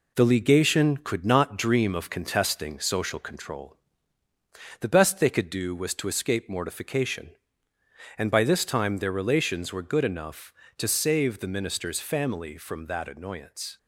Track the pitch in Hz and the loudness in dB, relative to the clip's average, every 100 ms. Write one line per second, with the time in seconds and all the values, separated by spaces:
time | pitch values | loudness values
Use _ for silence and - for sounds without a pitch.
0 | _ - 120 123 104 143 151 160 151 143 | _ 4 6 6 6 6 6 4 2 0
1 | - 95 98 131 143 98 117 120 107 87 | -4 -4 4 4 4 0 2 4 2 0
2 | - - 85 104 95 - 76 73 - 95 | -4 -8 -2 0 0 -2 -6 -6 -4 -2
3 | 92 78 - 69 - 71 71 _ _ _ | -4 -8 -12 -14 -12 -12 -12 _ _ _
4 | _ _ _ _ _ - - - 113 175 | _ _ _ _ _ -20 -20 -8 4 6
5 | 190 - 139 - 90 95 90 87 92 - | 6 4 2 2 -2 -4 -4 -4 -6 -4
6 | 98 - - 117 - 95 87 - - 135 | -4 -2 0 -2 -2 -6 -4 -8 -6 -4
7 | 127 - 82 - _ _ _ _ _ - | -2 -6 -12 -20 _ _ _ _ _ -20
8 | - - 107 110 117 180 - 123 101 101 | -18 -4 2 4 4 2 0 0 0 0
9 | 98 95 98 151 - 87 87 95 87 151 | -2 -2 0 0 0 -4 -6 -8 -2 0
10 | 131 87 78 - - _ - - 113 - | 0 -4 -10 -14 -20 _ -20 -6 -2 0
11 | 156 156 135 101 95 98 95 - 87 82 | 2 2 0 -2 -6 -4 -4 -4 -6 -6
12 | - 151 143 90 80 78 - 82 80 87 | -4 -2 -2 -4 -8 -12 -10 -10 -6 -6
13 | 80 71 92 90 73 - - - | -6 -10 -10 -10 -12 -12 -12 -12